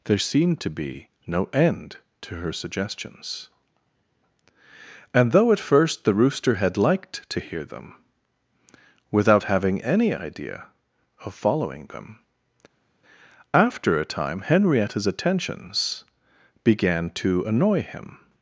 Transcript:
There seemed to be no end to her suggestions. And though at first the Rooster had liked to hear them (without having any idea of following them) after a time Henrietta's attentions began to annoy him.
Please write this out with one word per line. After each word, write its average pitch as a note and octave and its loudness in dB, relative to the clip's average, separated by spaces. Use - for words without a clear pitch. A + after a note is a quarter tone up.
There G#2 2
seemed D#3+ 0
to - -4
be C#2+ -10
no F2 -2
end D3 0
to - -12
her E2+ -6
suggestions. - -10
And B2 4
though A3 6
at G3+ 4
first D#3 2
the G#2+ 4
Rooster A#2+ 2
had F#2 0
liked - 0
to - -4
hear E2 -8
them - -16
(without G#2 6
having F#2+ 0
any G3+ 0
idea D2 -10
of G2+ -10
following G2+ -2
them) - -16
after D3+ 2
a D#2 -2
time D#2+ -6
Henrietta's B2 2
attentions - -4
began F2 2
to F2+ 0
annoy D3 0
him. - -14